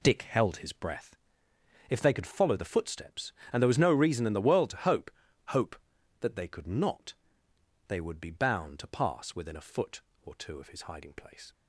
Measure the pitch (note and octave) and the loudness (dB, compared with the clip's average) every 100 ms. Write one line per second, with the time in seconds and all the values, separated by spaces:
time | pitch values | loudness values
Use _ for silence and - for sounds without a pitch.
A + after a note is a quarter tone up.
0 | C#3+ - - A2+ G#2+ - - - E2+ D2+ | 6 4 0 2 2 0 -12 -8 -6 -8
1 | - _ _ _ _ _ _ _ - C3 | -12 _ _ _ _ _ _ _ -6 2
2 | C#3+ B2+ - - F#3 G2 - - - - | 2 2 -6 0 2 2 0 -2 -2 -12
3 | - - - _ - A#2+ B2 A#2+ F3 C#3+ | -12 -14 -14 _ -4 2 4 6 6 6
4 | D#3+ A#2+ A2+ G2+ A2+ F#3 D3 - F3+ A#2 | 4 2 0 2 4 4 2 0 0 0
5 | - _ _ _ - C3+ A2 - _ _ | -2 _ _ _ -2 0 0 -6 _ _
6 | _ _ A#2 G#2+ F2+ - D#2 G#2 G3 - | _ _ -6 -6 -10 -10 -4 -2 -2 -4
7 | - - _ _ _ _ _ _ _ F#2 | -14 -20 _ _ _ _ _ _ _ -6
8 | E2 D#2+ E2 E2 C3 G2+ D2+ D2 - - | -6 -10 -12 -2 0 0 -6 -14 -14 -2
9 | A#2 B1 - - D#2+ D#2 - - - - | -2 -2 -10 -10 -10 -12 -8 -6 -6 -8
10 | _ _ - - - D2 - - - D#2+ | _ _ -20 -14 -12 -12 -14 -16 -14 -14
11 | D2 - - - - _ | -16 -18 -20 -20 -20 _